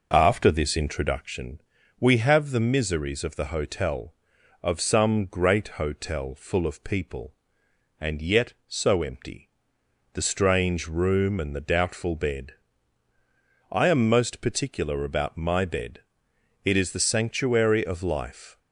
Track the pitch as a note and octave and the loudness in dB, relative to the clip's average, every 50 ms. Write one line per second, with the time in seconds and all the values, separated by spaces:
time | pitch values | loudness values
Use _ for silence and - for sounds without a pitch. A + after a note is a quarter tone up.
0 | _ _ - D#2 D#2+ F2+ - - - G2+ D#2 D#2+ D2+ - - D#2+ D2+ C#2+ - - | _ _ 4 6 6 4 4 4 4 4 4 4 -2 0 0 -2 -4 -4 -4 -4
1 | D2+ C2+ C2+ C2+ _ - - - B1+ B1 C#2+ - _ _ _ _ _ _ _ _ | -2 -2 -4 -6 _ -14 -12 -12 -10 -12 -14 -16 _ _ _ _ _ _ _ _
2 | A#2+ B2+ B2+ A2+ A2 C#3 D3+ D#3 D3 C#3+ C3 A#2 A2+ A#2+ C3 C#3 A#2 F#2 F2+ D#2 | 4 4 4 4 4 4 4 4 4 0 -2 0 0 2 2 0 0 0 -2 -4
3 | D2 C#2+ C#2 - - D#2 - - D2+ C#2 E2 D#2+ D2+ - - - F#2+ E2 C#2+ B1+ | -4 -4 -6 -6 -6 -6 -6 -6 -6 -4 -4 -4 -4 -6 -4 -4 -4 -2 -2 -4
4 | A1 - _ _ _ _ _ _ _ _ _ _ - F2 F2 E2 - - - A2 | -8 -12 _ _ _ _ _ _ _ _ _ _ -4 -4 -2 -2 -2 2 4 4
5 | G#2+ A2 A2 G#2+ G2+ F2+ - F2 F2 F2+ G2 G#2+ - - - - D#2+ D2+ D2 _ | 4 4 2 0 -2 -4 -2 0 2 2 2 2 0 -6 -8 -6 -6 -6 -6 _
6 | - - E2 C#2+ C2+ C2 C2+ - - - - F#2+ E2 D#2 C#2+ - _ - G#2 G2 | -8 -8 -6 -6 -6 -8 -12 -14 -10 -2 -2 0 0 -2 -4 -8 _ -4 -4 -4
7 | - _ - B1+ A#1 - _ _ _ _ _ _ _ _ _ _ _ _ _ _ | -4 _ -10 -12 -12 -14 _ _ _ _ _ _ _ _ _ _ _ _ _ _
8 | D#2 D#2 D#2 D2+ D2+ E2+ G2+ A2+ B2 - _ _ _ _ - - - B2+ G#2 F2 | -6 -6 -4 -4 -2 2 2 2 2 2 _ _ _ _ -10 0 2 2 2 2
9 | D#2 C2+ C2 - - - - - _ _ _ _ _ _ _ _ _ _ _ _ | 0 -4 -6 -10 -12 -14 -14 -14 _ _ _ _ _ _ _ _ _ _ _ _
10 | _ _ _ F#2 - - - - G2 F#2 F#2 F#2 F2+ F2+ F2 E2 - D#2+ D#2+ E2 | _ _ _ -6 -4 -4 0 2 4 4 4 4 2 2 0 -2 -4 -4 -2 0
11 | F2+ F#2+ F#2+ F#2+ G2 G2 G2+ F#2 D#2 D2 C#2+ C#2+ C#2+ - E2+ E2+ F2+ F#2 - - | 2 2 2 2 2 0 0 -2 -4 -6 -6 -8 -2 0 2 2 2 0 -4 -6
12 | - F2 E2 D#2+ D#2 D2 C#2 C2+ C2+ - - _ _ _ _ _ _ _ _ _ | -4 -4 -4 -2 -4 -4 -4 -6 -10 -16 -20 _ _ _ _ _ _ _ _ _
13 | _ _ _ _ _ _ _ _ _ _ _ _ _ _ - F#2+ C#3 F3+ E3 C3 | _ _ _ _ _ _ _ _ _ _ _ _ _ _ -2 0 2 4 4 4
14 | A2+ A2 A#2 A#2+ A#2+ - - - - A#2 - - C#3+ C3+ - - E2 D2+ D2 C#2 | 4 4 4 4 2 0 -6 -4 -4 -4 -2 -2 -6 -6 -4 -4 -4 -2 -2 -4
15 | C#2+ C#2+ D2 D2 C#2+ - _ E2+ E2 E2+ F2 F#2 F#2+ E2+ D#2+ C2+ A#1+ A#1+ - - | -4 -2 -2 -2 -2 -2 _ -4 -2 0 0 0 0 -2 -4 -6 -8 -8 -14 -20
16 | _ _ _ _ _ _ _ _ _ _ _ _ _ G2 G2 F#2+ F#2 - - F#2 | _ _ _ _ _ _ _ _ _ _ _ _ _ 0 2 2 0 0 -2 -2
17 | - - - A2 A2+ A2+ - - C#3 B2+ A#2+ A2+ A2+ A2 A2 A2 G#2+ E2 F#2 F2 | -2 0 0 0 -2 -2 -2 -2 0 2 4 4 4 4 4 2 0 -2 -4 -4
18 | F#2+ F2 D#2 C#2+ B1 A1+ - - - - - _ _ _ | -2 -2 -2 -2 -4 -8 -14 -18 -20 -20 -20 _ _ _